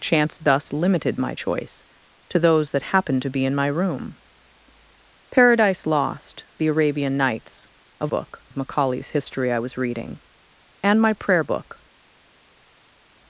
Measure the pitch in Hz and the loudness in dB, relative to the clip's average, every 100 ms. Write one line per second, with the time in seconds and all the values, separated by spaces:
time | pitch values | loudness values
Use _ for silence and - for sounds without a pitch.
0 | - 156 151 - 156 139 - 147 180 180 | 0 0 0 0 2 2 0 -2 0 2
1 | 135 - 123 - - 87 - - - _ | 0 -2 -4 -4 -4 -4 -6 -16 -20 _
2 | _ _ _ 165 165 156 151 139 - 190 | _ _ _ 2 4 4 2 -4 0 0
3 | - 131 135 135 131 143 139 147 190 127 | 2 -2 0 -2 0 0 0 0 -2 -4
4 | - - _ _ _ _ _ _ _ _ | -8 -14 _ _ _ _ _ _ _ _
5 | _ _ _ - 247 233 208 185 156 151 | _ _ _ 4 6 6 2 0 0 0
6 | 135 143 - - - - 156 151 151 143 | 0 -4 -14 -20 -20 -2 0 2 2 0
7 | 139 135 131 113 - - - _ _ _ | -2 2 0 0 -10 -20 -20 _ _ _
8 | 151 80 - - _ 135 135 - 135 127 | -4 -4 -4 -18 _ -8 -4 0 0 -2
9 | - 147 - - 127 120 123 - 123 117 | -4 -4 -4 -4 -2 0 -2 -4 -4 -4
10 | - - _ _ _ _ _ _ 202 214 | -10 -14 _ _ _ _ _ _ 2 4
11 | 220 214 - 175 143 87 - - _ _ | 4 0 2 2 2 -4 -6 -20 _ _
12 | _ _ _ _ _ _ _ _ _ _ | _ _ _ _ _ _ _ _ _ _
13 | _ _ | _ _